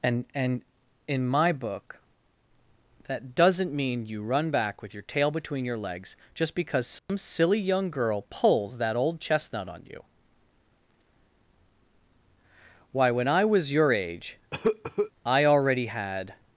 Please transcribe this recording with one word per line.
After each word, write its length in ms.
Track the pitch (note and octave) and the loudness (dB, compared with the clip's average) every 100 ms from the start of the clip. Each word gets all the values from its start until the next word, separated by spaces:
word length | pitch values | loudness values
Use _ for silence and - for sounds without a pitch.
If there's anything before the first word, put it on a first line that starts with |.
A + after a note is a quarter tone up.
And 220 | C3 A#2+ B2 | 2 0 -2
and 280 | C#3+ B2+ B2 _ _ _ _ - | -4 -2 -2 _ _ _ _ -6
in 200 | C3+ B2 | -2 0
my 240 | C#3 E3+ | 2 2
book, 480 | C#3+ A#2+ G2 _ - _ _ _ _ _ _ _ _ _ _ - | 0 -4 -8 _ -20 _ _ _ _ _ _ _ _ _ _ -10
that 280 | C3 C3 | -8 -4
doesn't 380 | B2 F3+ F3+ F#3 | 4 6 6 -2
mean 320 | C#3+ C3+ B2 | -2 -2 -2
you 160 | A2 G#2+ | -4 -6
run 280 | G#2+ C3+ D#3+ | -2 0 0
back 320 | C#3+ G#2+ - | 0 -2 -6
with 120 | G#2 | -14
your 100 | G#2 | -14
tail 280 | - D3 D3 | -6 0 0
between 340 | D3+ - C#3 | 0 -6 -4
your 120 | B2 A#2 | -4 -4
legs 380 | G2+ F2+ F#2 - _ | -6 -8 -10 -18 _
just 220 | - E3 | -4 -4
because 320 | - D#3+ C#3 - | -2 -2 -2 -2
some 300 | - - G3 | -8 -6 -6
silly 420 | - - E3 G#3+ | -4 0 2 2
young 300 | F#3 F#3+ F#3+ | 0 -2 -2
girl 360 | C3+ A#2 G#2 - | -2 -2 -2 -6
pulls 480 | - A3 C3 G2+ A#2+ | 0 4 4 0 -4
that 180 | A2+ | -2
old 240 | A2+ C#3+ E3 | 0 0 -2
chestnut 500 | - D#3 - A2 F2+ | -2 -2 -2 -8 -8
on 140 | E2+ - | -12 -16
you. 180 | - - _ _ _ _ _ _ _ _ _ _ _ _ _ _ _ _ _ _ _ _ _ _ _ _ _ - - _ | -18 -20 _ _ _ _ _ _ _ _ _ _ _ _ _ _ _ _ _ _ _ _ _ _ _ _ _ -20 -20 _
Why, 180 | C3 B2+ | 2 2
when 180 | A#2+ B2 | 4 2
I 160 | E3+ | 4
was 280 | G#3+ G#3 C#3+ | 4 2 2
your 200 | C#3+ D3+ | 2 4
age, 460 | A2 F2 E2+ - - _ - - A4 - - G#4+ _ | 4 0 -8 -12 -18 _ -2 -2 -2 -6 -4 -4 _
I 200 | A#2+ C3+ | 0 4
already 420 | D3 D3 C3+ B2+ A#2 | 6 6 4 0 -2
had..." 480 | A#2 G2 F#2+ F#2+ - _ | -6 -6 -6 -8 -14 _